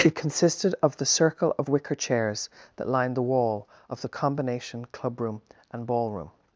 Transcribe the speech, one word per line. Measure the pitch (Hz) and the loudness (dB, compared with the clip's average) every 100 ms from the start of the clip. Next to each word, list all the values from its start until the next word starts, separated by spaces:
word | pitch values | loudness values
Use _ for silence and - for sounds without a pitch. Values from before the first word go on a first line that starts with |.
It | 160 | 2
consisted | - 156 - 170 - 190 - | 0 -4 2 2 2 -2 2
of | 151 - | 0 2
the | |
circle | 139 - 160 - 165 - | 0 4 4 4 0 0
of | 139 | 0
wicker | 139 - | 0 0
chairs | 147 - 123 110 104 - - - - | -4 2 2 2 -2 -8 -14 -20 -8
that | - | 0
lined | 127 127 127 | 2 2 0
the | |
wall | 123 131 117 104 - - - | 2 2 2 0 -6 -20 -12
of | 131 | -8
the | 131 | -8
combination | - 143 143 131 120 - 117 120 | -2 0 0 -2 -4 -6 -10 -12
clubroom | - 127 120 113 107 _ - _ | -6 -6 -4 -4 -6 _ -20 _
and | 117 117 | -10 -2
ballroom. | 120 117 101 78 _ _ | 0 0 -4 -8 _ _